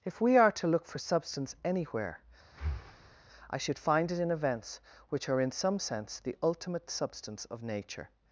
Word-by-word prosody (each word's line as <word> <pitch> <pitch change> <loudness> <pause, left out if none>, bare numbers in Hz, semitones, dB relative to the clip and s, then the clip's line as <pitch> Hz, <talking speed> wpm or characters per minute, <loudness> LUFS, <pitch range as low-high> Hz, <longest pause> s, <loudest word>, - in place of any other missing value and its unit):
If 185 0 -7
we 240 +3 +6
are 225 -4 +11
to 175 - -2
look 170 0 +3
for - - -9
substance 160 -6 -1
anywhere, 145 - -2 1.3
I - - -3
should - - -2
find 160 +2 +3
it 175 0 -1
in 170 -1 +1
events 135 -9 -2 0.3
which 145 -2 -3
are 130 -1 +3
in 130 0 +1
some 190 +7 +1
sense 105 - -4
the 125 - -6
ultimate 170 +1 -1
substance 105 -2 -5
of 120 0 -11
nature. 105 -3 -7
160 Hz, 175 wpm, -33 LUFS, 125-175 Hz, 1.3 s, are